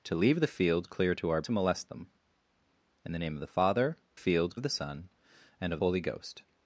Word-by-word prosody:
to - - -3
leave 135 - +5
the 150 - +4
field 85 -4 +1
clear 90 -1 +1
to 85 - -3
our 80 -1 +2
to 120 - -3
molest 95 -4 +1
them: - - -14 1.0
in 85 - -8
the 85 - -4
name 80 -2 -4
of 75 - -9
the - - -7
Father, 120 - +2 0.2
field 85 0 +1
of 120 - -9
the 145 - -2
Son, 70 - -4 0.5
and 90 -2 -3
of 80 - -4
Holy 90 0 +2
Ghost." - - -7
90 Hz, 215 wpm, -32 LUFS, 85-100 Hz, 1.0 s, leave